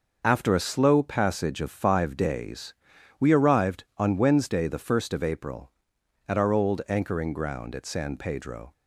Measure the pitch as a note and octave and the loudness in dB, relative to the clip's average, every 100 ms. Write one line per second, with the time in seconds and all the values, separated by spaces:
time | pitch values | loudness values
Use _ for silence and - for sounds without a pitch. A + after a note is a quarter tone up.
0 | _ _ A2+ A#2+ A#2+ F2+ - - C#3 D3 | _ _ 0 2 4 2 0 2 4 4
1 | C#3+ - G2+ - D#2+ C2+ D2+ - G2+ F#2+ | 2 0 0 0 -6 -4 -8 -2 2 2
2 | E2 C#2 F2 B1+ G#1+ A#1 - _ _ - | 0 -2 -2 -2 -8 -14 -16 _ _ -20
3 | - _ C#3 D3+ C#3+ C3 F#2+ F#2 _ - | -20 _ 4 6 6 4 2 -2 _ -2
4 | G#2 F#2 C3 D3 C3 F#2 D#2+ D2 - A#2 | 0 4 4 4 2 -2 -2 -4 -2 -2
5 | - D#2+ D#2+ D#2+ D2 A#1+ B1+ _ _ _ | -2 -4 -4 -4 -8 -12 -16 _ _ _
6 | _ _ - G2+ G2+ G#2+ G2+ G2 - G2+ | _ _ -6 0 2 2 0 -2 -2 -4
7 | G2 F2 D#2+ C#2+ D2+ C2 A#1 B1+ - F2+ | -2 -2 -4 -4 -6 -6 -10 -12 -8 -6
8 | D2 C#2 F#2 C#2 C2 A1+ A#1+ _ | -6 -6 -6 -8 -8 -14 -16 _